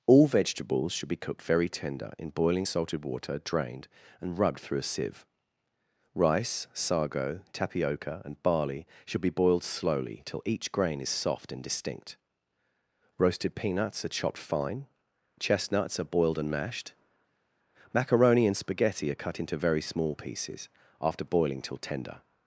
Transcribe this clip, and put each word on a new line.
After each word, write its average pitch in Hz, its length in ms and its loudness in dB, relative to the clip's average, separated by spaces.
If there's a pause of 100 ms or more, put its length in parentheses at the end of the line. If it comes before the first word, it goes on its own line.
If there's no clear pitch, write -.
All 135 180 12
vegetables 85 680 0
should - 160 -8
be 85 60 -2
cooked - 280 -8
very 85 260 2
tender - 480 -6
in 80 140 -10
boiling 87 340 2
salted 82 420 -4
water, 69 340 -6
drained, 65 500 -4 (320)
and 87 180 -4
rubbed 87 220 2
through - 180 -4
a 67 40 -2
sieve. - 420 -6 (880)
Rice, 90 580 2
sago, 76 680 -2 (120)
tapioca, 78 720 -4
and 73 180 -12
barley 73 440 2 (180)
should - 160 -4
be 92 80 0
boiled 90 340 4
slowly 65 600 -4
till - 200 -6
each - 260 -4
grain 80 300 0
is 65 80 -6
soft - 440 -4
and 65 100 -10
distinct. - 540 -8 (1000)
Roasted 92 380 2
peanuts 98 500 -2
are 85 100 -6
chopped - 240 -4
fine; 85 480 -4 (540)
chestnuts 101 600 0
are 80 120 -6
boiled 82 260 4
and 76 140 -2
mashed; 78 420 -6 (1000)
macaroni 120 540 6
and 98 100 4
spaghetti 95 540 -2
are - 120 -6
cut - 160 -6
into 82 200 -4
very 80 240 2
small 80 320 -2
pieces, - 540 -10 (300)
after 80 260 0
boiling 71 360 2
till - 160 -10
tender. - 460 -8 (240)